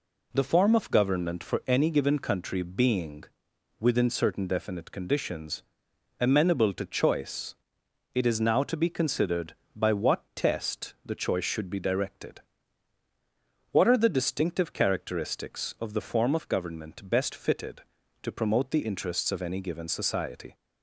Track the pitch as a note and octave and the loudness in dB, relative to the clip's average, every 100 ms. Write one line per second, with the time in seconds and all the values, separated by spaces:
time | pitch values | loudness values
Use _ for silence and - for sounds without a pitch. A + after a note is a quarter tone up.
0 | _ _ _ - C3 E3+ G#3 A3+ - A2 | _ _ _ -2 2 4 6 4 4 4
1 | G2 F#2 E2+ E2+ - A#2 - B2+ D#3+ D3+ | 4 2 0 -4 -2 -4 2 2 4 2
2 | C#3 D3 - F#2+ - F#2+ F2 F#2 B2+ G2+ | 2 0 0 -2 -2 -4 -2 2 2 2
3 | D#2+ D2 - _ _ _ _ _ A2+ A#2 | -2 -10 -16 _ _ _ _ _ 2 4
4 | A#2+ - A2+ G2 F#2 F#2 - F2+ - - | 2 2 0 0 0 -2 -2 -8 -8 -10
5 | F2+ C#3+ - D#2+ D#2 - _ _ _ _ | -2 -2 -2 -8 -8 -12 _ _ _ _
6 | _ _ B2 C#3+ F3 D3 G#2+ F#2+ F#2+ - | _ _ 2 4 4 4 2 0 -6 0
7 | D#3 D#2+ C2+ - - - _ _ _ _ | 2 0 -4 -10 -12 -16 _ _ _ _
8 | _ B2+ A#2+ A2 A2+ A2+ C#3 D3+ E3 - | _ 0 0 2 2 2 0 -2 -2 0
9 | D#3+ - F#2+ E2+ E2 - _ G#2+ A2 G2+ | -4 0 0 0 -4 -12 _ -2 0 2
10 | A#2 E3 _ - D3+ D#2 - - - - | 2 0 _ -2 0 0 -6 -10 -14 -16
11 | - A2 - F#2 - - F#2+ G2 F#2+ F#2+ | -10 -6 -2 -2 -2 -4 -4 -2 0 0
12 | G2 _ - - _ _ _ _ _ _ | -2 _ -16 -16 _ _ _ _ _ _
13 | _ _ _ _ _ _ _ D3 F#3+ B3 | _ _ _ _ _ _ _ 4 6 6
14 | A3 C#3 - - E3 - E3+ - G#2+ F#2+ | 4 2 -2 -2 -2 0 -4 2 2 2
15 | - F2 D#2 - - - - - A2+ G#2+ | -2 -4 -4 -6 -10 -8 -10 -8 -4 -4
16 | - A2+ A#2+ D#3 - G2+ F2 E2 D#2 - | -2 0 2 0 0 -4 -2 -8 -10 -14
17 | F#2+ A#2 - - - - C2+ - _ _ | -2 0 0 -4 -2 -2 -4 -12 _ _
18 | _ _ - - A2 A2 C3+ D#3 A2 F#2+ | _ _ -8 -2 0 2 0 -2 -2 -4
19 | F#2 F2 - F2+ F2+ F#2 F#2 D#2+ E2 - | -4 -4 -4 -4 -2 -4 -4 -6 -6 -4
20 | G2+ F#2+ D2+ - - - _ _ | -2 -2 -4 -8 -16 -18 _ _